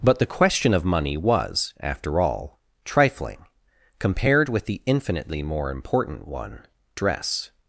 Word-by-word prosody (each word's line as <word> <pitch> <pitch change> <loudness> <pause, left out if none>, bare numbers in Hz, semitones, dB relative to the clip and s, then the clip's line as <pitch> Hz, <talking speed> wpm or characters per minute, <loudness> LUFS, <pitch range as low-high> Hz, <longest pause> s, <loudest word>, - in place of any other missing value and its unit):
But 130 +1 +5
the - - +3
question 185 - +3
of 90 - +2
money 80 -6 0
was, 75 - +1
after 75 +4 -3
all, 90 - -2 0.3
trifling, - - +1 0.5
compared 135 +10 +3
with 110 -3 -2
the 105 - -6
infinitely 85 - -1
more 75 -2 -4
important 65 -1 -3
one - - -11 0.3
dress. - - -2
90 Hz, 135 wpm, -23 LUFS, 75-130 Hz, 0.5 s, But